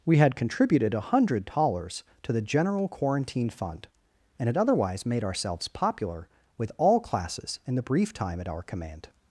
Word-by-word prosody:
We 165 Hz, -1 st, +6 dB
had 145 Hz, -4 st, +7 dB
contributed 120 Hz, -, +3 dB
one 110 Hz, -2 st, -1 dB
hundred 230 Hz, -, +3 dB
dollars 95 Hz, -, -1 dB, 0.2 s
to -, -, -2 dB
the 115 Hz, -, +1 dB
general 180 Hz, -, +1 dB
quarantine 135 Hz, -6 st, -1 dB
fund, -, -, -9 dB, 0.5 s
and 120 Hz, -, -1 dB
had 120 Hz, -, +1 dB
otherwise 205 Hz, -, +2 dB
made 120 Hz, -1 st, -1 dB
ourselves 90 Hz, -3 st, -3 dB
popular 85 Hz, +1 st, -3 dB, 0.3 s
with -, -, -4 dB
all -, -, +6 dB
classes -, -, -5 dB
in 125 Hz, -, -2 dB
the 130 Hz, -, 0 dB
brief 185 Hz, -, +1 dB
time 90 Hz, -6 st, -5 dB
at 90 Hz, -, -8 dB
our 85 Hz, 0 st, -7 dB
command. 80 Hz, -6 st, -11 dB
120 Hz, 175 wpm, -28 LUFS, 95-150 Hz, 0.5 s, had